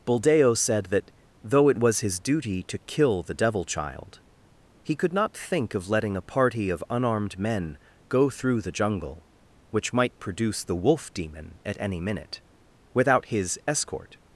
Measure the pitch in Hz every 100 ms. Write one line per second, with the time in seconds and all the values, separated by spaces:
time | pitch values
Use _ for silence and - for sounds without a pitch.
0 | - 120 143 156 131 113 - 107 92 98
1 | - _ _ _ 107 139 143 113 117 107
2 | 104 92 127 156 113 92 - 101 - -
3 | 143 92 82 76 113 110 85 85 73 64
4 | - - _ _ _ _ _ _ - 156
5 | 180 185 214 - - 180 107 104 90 107
6 | 104 95 - 139 127 117 95 85 - 120
7 | 123 110 104 95 107 110 82 76 _ _
8 | _ 127 139 - 131 117 95 - 104 101
9 | 73 73 _ _ _ _ _ 107 - 123
10 | 123 _ - 92 113 101 - 90 101 160
11 | - - 80 76 78 85 - 101 101 87
12 | 92 101 - - _ _ _ _ _ 123
13 | 127 127 - 113 90 - - 151 - -
14 | - - _